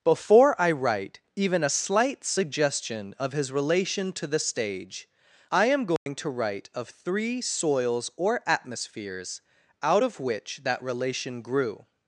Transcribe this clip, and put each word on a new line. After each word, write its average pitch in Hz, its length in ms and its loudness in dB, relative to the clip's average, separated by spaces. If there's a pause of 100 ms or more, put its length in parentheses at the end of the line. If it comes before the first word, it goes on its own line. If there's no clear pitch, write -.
Before 226 560 6
I 175 120 2
write 120 480 -2 (160)
even 185 280 2
a 143 60 2
slight 233 540 0
suggestion 139 960 -2
of 131 140 -4
his 139 180 -4
relation 175 640 0
to - 120 -6
the 151 140 -2
stage, 98 680 -6 (440)
I 190 160 4
am 269 180 2
going 160 300 -2
to - 140 -6
write 110 440 -4
of 123 160 -8
three 220 500 -4
soils 123 800 0
or 208 300 0
atmospheres 104 920 -4 (420)
out 175 200 4
of 247 200 -2
which 123 420 -4
that 127 180 -2
relation 127 600 -4
grew. 120 440 -2 (220)